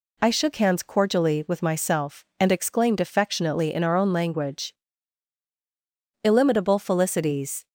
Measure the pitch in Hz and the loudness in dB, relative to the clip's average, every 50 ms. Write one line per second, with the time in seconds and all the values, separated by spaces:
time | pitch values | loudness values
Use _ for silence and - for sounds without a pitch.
0 | _ _ _ _ 214 233 233 - - 302 - - 220 190 185 175 - - - 202 | _ _ _ _ 0 0 0 0 -2 -2 0 2 2 2 2 0 -4 -2 0 0
1 | 196 196 - 180 165 160 151 151 156 - 175 - 175 160 160 160 - - 175 151 | 0 2 2 2 2 2 0 0 -2 -4 -4 -2 -2 -2 -2 -2 -2 -2 0 -2
2 | 143 143 - - _ _ _ _ 190 190 190 180 - - - 226 233 240 220 - | -2 -6 -10 -18 _ _ _ _ 2 2 2 0 -2 -4 0 0 0 2 0 0
3 | 180 - - 202 208 _ - - 170 160 143 165 165 156 - 165 170 165 170 185 | -2 -2 0 -2 -2 _ -2 -2 -2 -2 0 0 -2 -2 -2 -2 0 0 2 2
4 | 202 202 180 170 170 170 160 160 143 139 147 - - - _ _ _ _ _ _ | 2 0 0 0 -2 -2 -2 -4 -4 -6 -6 -10 -12 -14 _ _ _ _ _ _
5 | _ _ _ _ _ _ _ _ _ _ _ _ _ _ _ _ _ _ _ _ | _ _ _ _ _ _ _ _ _ _ _ _ _ _ _ _ _ _ _ _
6 | _ _ _ _ - 214 214 240 269 285 240 214 180 202 196 202 - - 190 180 | _ _ _ _ 0 4 4 4 4 4 2 2 2 2 0 0 0 -2 0 0
7 | 185 180 - 185 160 151 143 139 139 - - - - _ | 0 0 0 -2 -2 -2 -4 -4 -6 -8 -10 -12 -12 _